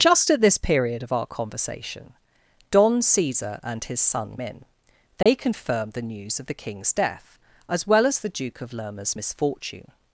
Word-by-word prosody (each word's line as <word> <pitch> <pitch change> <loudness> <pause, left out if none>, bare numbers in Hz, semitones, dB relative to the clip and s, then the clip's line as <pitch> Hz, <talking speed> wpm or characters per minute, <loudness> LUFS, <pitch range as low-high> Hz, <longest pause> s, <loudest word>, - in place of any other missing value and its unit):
Just 340 0 +7
at 300 - +3
this 210 -3 +7
period 125 -7 0
of 125 - -13
our 120 -2 -1
conversation, 110 -3 -7 0.6
Don 225 +4 +6
Caesar 130 - +2
and 115 -1 -7
his 125 -1 -3
son - - 0
in. - - -10 0.6
They 220 +7 +6
confirmed 125 - -3
the 120 - -6
news 110 -1 -6
of 135 - -14
the 150 - -6
king's 100 -8 -3
death, - - -3 0.3
as 175 +1 -2
well 215 +4 +6
as 275 +1 0
the 210 -2 -5
Duke 130 -5 -7
of 125 - -12
Lerma's 105 -2 -5
misfortune. 140 +6 -5
130 Hz, 170 wpm, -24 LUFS, -, 0.6 s, Just